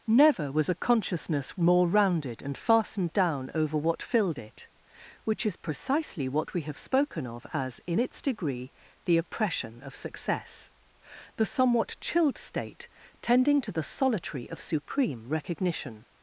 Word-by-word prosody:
Never 225 - +6
was 155 +1 +2
a 180 - +3
consciousness 175 - 0
more 180 0 +5
rounded 170 - +2
and 140 0 -5
fastened 215 -6 +2
down 155 -9 +1
over 155 -1 0
what 165 +2 0
filled 200 - +1
it; 110 - -10 0.5
which 220 +1 0
is 210 -5 -1
precisely 175 - -1
what 145 +4 -2
we 175 - 0
have 150 -1 -7
spoken 265 - 0
of 120 0 -9
as, 130 -2 -3
in 175 +4 +1
its 250 - -1
degree, 145 - -3 0.3
the 170 -2 +4
oppression 165 - -2
of 135 -1 -10
success, - - -4 0.6
the 220 - +2
somewhat 245 -1 +2
chilled 330 -5 +2
state - - -5 0.3
tending 255 +4 +5
to - - -5
the 160 - -1
solitary 185 - -1
of - - -8
supreme 150 - -2
recognition. 155 - -3
170 Hz, 150 wpm, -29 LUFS, 145-225 Hz, 0.6 s, Never